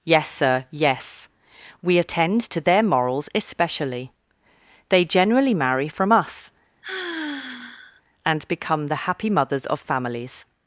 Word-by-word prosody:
"Yes, 160 -3 +4
sir, 130 -3 +2
yes; 150 -4 -1 0.5
we 180 0 +4
attend 175 +6 +1
to 165 - +1
their 180 +7 +4
morals 130 - 0
especially. 145 - -2 0.8
They 180 -2 +5
generally 220 - +4
marry 130 -2 0
from 190 +7 -1
us, 230 - +2 1.7
and 155 -2 0
become 155 -3 -2
the 155 +4 -4
happy 215 +4 -2
mothers 140 -6 0
of - - -3
families." 125 -1 -5
155 Hz, 120 wpm, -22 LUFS, 135-180 Hz, 1.7 s, They